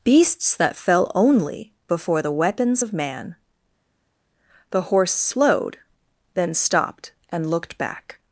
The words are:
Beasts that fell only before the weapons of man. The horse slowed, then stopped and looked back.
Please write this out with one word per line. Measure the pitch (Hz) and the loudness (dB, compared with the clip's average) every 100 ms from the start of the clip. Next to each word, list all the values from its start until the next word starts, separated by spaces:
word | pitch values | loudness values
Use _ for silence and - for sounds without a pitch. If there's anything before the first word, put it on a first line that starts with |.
Beasts | - 294 339 - - | 6 6 4 0 -6
that | - 165 | -2 -2
fell | - - 180 - | -2 2 2 2
only | 180 240 269 143 - - _ _ | 2 4 4 0 -6 -14 _ _
before | 170 - 160 | -4 0 -2
the | 151 | 0
weapons | 147 170 202 247 247 | 0 0 0 0 0
of | 233 | -2
man. | 185 143 131 143 170 _ _ _ _ _ _ _ _ _ _ _ _ _ | -4 -6 -8 -14 -16 _ _ _ _ _ _ _ _ _ _ _ _ _
The | 190 | -4
horse | 180 196 180 | 2 2 2
slowed, | - - 247 285 - - - _ _ _ _ _ | -2 -4 2 2 2 -2 -12 _ _ _ _ _
then | 190 175 165 | -4 -4 -4
stopped | - 170 - - - _ _ | 0 0 -2 -10 -20 _ _
and | 170 156 | -6 -2
looked | 165 - - | -4 -6 -8
back. | 120 - - - _ | -8 -8 -18 -20 _